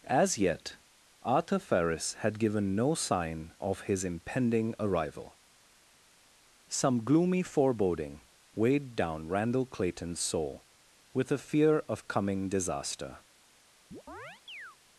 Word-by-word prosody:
As - - +4
yet - - -1 0.4
Arthur 195 - +2
Ferris 85 - 0
had 105 -1 -2
given 105 -3 +1
no 130 +9 +2
sign 80 - -2
of 95 -2 -3
his 95 -2 -1
impending 115 +6 0
arrival. 90 -8 -3 1.3
Some 125 -4 +2
gloomy 175 +8 +4
foreboding 95 - +1 0.3
weighed 125 +3 +2
down 80 -4 -3
Randall 115 +8 +1
Clayton's 85 -7 -4
soul - - -2 0.5
with 130 +3 -1
a 145 - +3
fear 155 +3 +4
of 110 -2 -6
coming 100 -4 -1
disaster. 90 -8 -3
105 Hz, 105 wpm, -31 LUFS, 90-130 Hz, 1.3 s, As